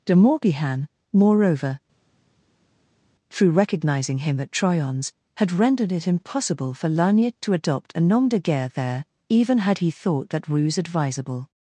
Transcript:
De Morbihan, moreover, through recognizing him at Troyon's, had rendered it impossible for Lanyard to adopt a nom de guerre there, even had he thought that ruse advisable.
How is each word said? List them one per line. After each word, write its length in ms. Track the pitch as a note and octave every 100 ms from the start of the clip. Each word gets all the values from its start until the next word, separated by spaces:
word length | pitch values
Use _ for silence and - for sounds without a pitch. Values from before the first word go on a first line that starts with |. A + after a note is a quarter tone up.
De 80 | -
Morbihan, 720 | F3+ A3+ D#4 G#3+ C#3+ D3 C3 D3 _ _
moreover, 680 | G3 G3+ G#3 G3 C#3+ C#3 C3+ _ _ _ _ _ _ _ _ _ _ _ _ _ _ _
through 220 | - F#3
recognizing 720 | D#3+ G3+ F3 D3+ C#3 C3 C3+
him 200 | D3+ C#3
at 100 | C#3
Troyon's, 640 | - F#3+ E3+ C#3 C3 C3 _ _
had 180 | - G3
rendered 400 | F3 A#3+ C4 G3+
it 160 | F3+ F3+
impossible 640 | F3 - C#4 - D#3+ C3
for 160 | C3 E3
Lanyard 460 | D#3+ F3+ G#3+ A#3+ -
to 100 | -
adopt 420 | F3+ - C3+ _
a 60 | E3+
nom 300 | E3+ A3+ C4
de 100 | A3+
guerre 300 | D#3+ C#3+ B2+
there, 340 | - B2+ B2+ - _ _
even 300 | A3+ A#3 B3
had 220 | G3 G3
he 100 | E3+
thought 400 | - G3 D3 -
that 180 | D#3 -
ruse 300 | D3 D3+ D#3
advisable. 720 | E3 E3+ C#3 C3 B2+ B2+ C3+ _